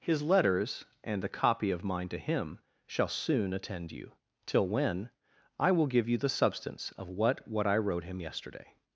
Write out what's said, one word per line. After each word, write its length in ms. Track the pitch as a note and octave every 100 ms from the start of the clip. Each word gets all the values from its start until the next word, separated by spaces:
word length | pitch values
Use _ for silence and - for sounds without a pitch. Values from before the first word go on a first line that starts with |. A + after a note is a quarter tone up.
His 220 | - D#3
letters 600 | D3 F#3+ G#2 F#2 A2 - - _
and 180 | A2+ G2+
the 80 | G2
copy 400 | - B2 A#2 G2+
of 140 | F2
mine 260 | F#2+ F2+ F2+
to 80 | E2+
him, 400 | - D#3 D#2 F2 _ _ _
shall 200 | - F#2+
soon 460 | - - C3+ G2
attend 380 | F#2+ - F2+ E2+
you. 220 | D2 G1+ _ _ _ -
Till 200 | B2 F#2
when, 440 | A2+ C#3 F2+ A2+ _ _ _ _ -
I 120 | D#3+
will 140 | F3+
give 240 | D3 B2 A2
you 80 | A#2
the 120 | C#3
substance 640 | - A2+ - - - - -
of 100 | F2+
what 400 | F#2 A2+ C3+ -
what 200 | G#2+ G2+
I 100 | G#2
wrote 280 | G2+ F2
him 140 | E2+ F#2
yesterday. 540 | E2 - - - - _ _